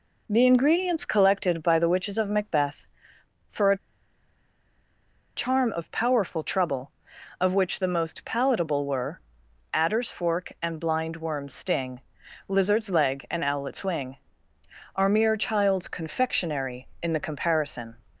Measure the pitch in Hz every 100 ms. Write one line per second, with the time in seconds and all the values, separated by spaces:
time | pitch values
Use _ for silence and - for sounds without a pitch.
0 | _ _ - 214 254 254 277 339 370 330
1 | - 214 190 196 185 165 170 165 170 180
2 | 202 196 202 208 208 151 143 - - _
3 | - - _ _ _ - 202 196 _ _
4 | _ _ _ _ _ _ _ _ _ _
5 | _ _ _ - 247 262 247 - - -
6 | 240 254 190 165 - 190 165 135 139 _
7 | _ - - - 185 190 185 - 185 180
8 | 165 - - 233 269 220 156 143 143 135
9 | 127 170 _ _ _ _ _ 156 165 220
10 | 240 - 170 165 - - 170 160 165 160
11 | 160 165 160 147 139 - - 156 131 127
12 | _ _ - - - 196 185 214 220 175
13 | 139 135 - 170 143 143 139 - 190 165
14 | 131 131 _ _ _ _ _ - - -
15 | 196 214 220 220 - 214 202 190 - -
16 | 160 - 254 - 170 147 131 123 - -
17 | 170 156 - 147 170 160 143 - 117 113
18 | _ _